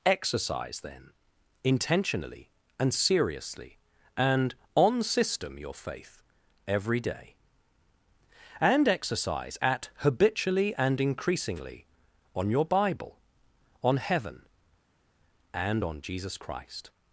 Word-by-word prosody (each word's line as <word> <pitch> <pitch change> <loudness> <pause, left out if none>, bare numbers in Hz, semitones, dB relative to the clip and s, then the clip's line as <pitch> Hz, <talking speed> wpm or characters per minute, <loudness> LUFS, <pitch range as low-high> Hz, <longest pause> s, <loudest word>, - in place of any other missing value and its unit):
Exercise, - - +1
then, - - -15 0.5
intentionally 145 +9 0 0.3
and 130 0 +3
seriously 190 -1 +1 0.4
and 130 -1 +3 0.2
on 225 +4 +6
system 225 - 0
your 75 - -10
faith - - -12 0.5
every 105 +4 0
day. 120 - -7 1.2
And - - +6
exercise - - -1
at 130 -1 +1
habitually 190 - +3
and 130 0 +2
increasingly 140 +6 -2 0.5
on 95 +2 -1
your 140 +8 +3
Bible, 190 +1 0 0.6
on 130 +2 +4
heaven, 65 - -2 1.1
and 105 +4 -1
on 80 -3 -4
Jesus 95 +4 -7
Christ. - - -11
130 Hz, 95 wpm, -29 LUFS, -, 1.2 s, on